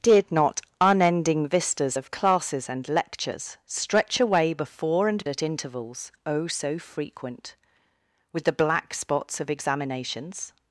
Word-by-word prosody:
Did 205 -5 +7
not 155 -3 +3 0.2
unending 175 -5 +5
vistas 140 -5 +1
of 135 0 -6
classes 180 -10 +1
and 130 +1 -6
lectures 155 +3 -3
stretch 215 +3 +1
away 175 -9 +4
before 160 +5 0
and 210 -1 -1
at 140 +2 -4
intervals, 130 -6 -6
oh, 155 +2 -2
so 150 -1 -3
frequent! 145 -6 -10 0.8
with 165 -2 -5
the 165 - +4
black 160 +1 +1
spots 145 +2 -3
of 150 -1 -5
examinations? 140 +3 -4
155 Hz, 130 wpm, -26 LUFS, 140-175 Hz, 0.8 s, Did